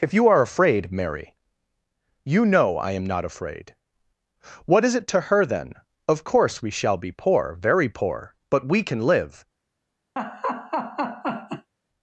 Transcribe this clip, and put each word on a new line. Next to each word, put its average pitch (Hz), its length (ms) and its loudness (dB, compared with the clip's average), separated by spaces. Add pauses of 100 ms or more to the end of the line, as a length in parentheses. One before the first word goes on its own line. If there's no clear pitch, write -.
If 160 120 -4
you 233 140 6
are 180 120 6
afraid, 113 500 2
Mary" 87 440 -6 (880)
"You 180 200 2
know 151 360 2
I 95 140 -4
am 95 120 -4
not 92 180 -2
afraid." - 520 -10 (920)
"What 202 180 6
is 240 120 2
it 247 140 -2
to 190 120 2
her, 202 240 2
then? 80 300 -6 (320)
Of 156 180 0
course 196 380 2
we 110 80 -4
shall 101 260 0
be 90 160 -10
poor, 87 480 -2
very 135 300 2
poor. 73 440 -6 (160)
But 135 160 2
we 196 160 0
can 113 200 -6
live." 113 420 0 (2500)